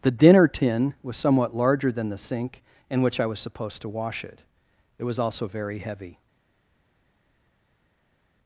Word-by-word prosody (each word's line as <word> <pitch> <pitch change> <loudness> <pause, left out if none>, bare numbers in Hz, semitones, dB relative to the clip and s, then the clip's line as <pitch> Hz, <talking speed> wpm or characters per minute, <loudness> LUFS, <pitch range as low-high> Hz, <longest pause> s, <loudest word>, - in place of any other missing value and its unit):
The 130 - +2
dinner 165 +8 +9
tin 130 -1 -1
was 125 -4 -8
somewhat 130 -6 +2
larger 130 +3 +2
than 115 -2 -5
the 100 - -8
sink 125 +3 -7 0.3
in 130 -2 0
which 125 -1 0
I - - +1
was 110 -2 -6
supposed 110 -2 -9
to 110 - -8
wash 110 +2 -6
it. - - -17 0.6
It - - -11
was 120 +1 -4
also 115 0 -3
very 105 +1 -8
heavy. 95 -4 -12
120 Hz, 155 wpm, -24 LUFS, 110-130 Hz, 0.6 s, dinner